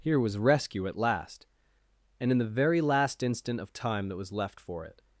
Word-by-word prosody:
Here 155 -3 +3
was 105 -4 0
rescue 120 -6 +3
at 95 - -8
last, 115 +2 -2 0.7
and 125 +1 +1
in 125 - +5
the 120 - +1
very 140 +10 +3
last 140 -4 +2
instant 120 -1 -2
of 100 0 -11
time 100 -5 -3
that 95 - -7
was 100 0 -9
left 100 -1 -5
for 85 -2 -10
it. - - -19
115 Hz, 210 wpm, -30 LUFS, 100-130 Hz, 0.7 s, in